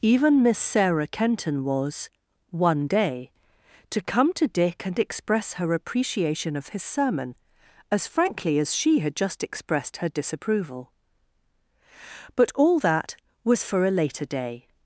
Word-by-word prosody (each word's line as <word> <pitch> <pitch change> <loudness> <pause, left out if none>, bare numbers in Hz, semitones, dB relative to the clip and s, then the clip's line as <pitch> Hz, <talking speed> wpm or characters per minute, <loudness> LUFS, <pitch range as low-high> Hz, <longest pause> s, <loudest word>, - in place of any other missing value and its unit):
Even 270 +5 +6
Miss 240 -3 +5
Sarah 180 -8 +2
Kenton 200 - -1
was 135 +1 -3 0.4
one 170 -5 +1
day 150 -11 0 0.6
to 215 - -1
come 265 - +2
to 320 -4 +1
Dick 175 -4 -1
and 190 -2 -5
express 220 -1 -1
her 170 -2 -2
appreciation 165 - -2
of 145 0 -7
his 200 - -7
sermon, 155 - -2 0.6
as 205 -1 +1
frankly 325 - 0
as 150 0 +1
she 315 0 +4
had 150 -1 -3
just 195 0 -2
expressed 145 -6 -4
her 170 - -3
disapproval. 150 - -4 1.4
But - - +4
all 320 +4 +5
that 160 - +1 0.3
was 240 0 +3
for 185 -2 +1
a 190 - +2
later 150 -6 -1
day. 125 -3 -7
175 Hz, 140 wpm, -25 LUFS, 150-225 Hz, 1.4 s, Even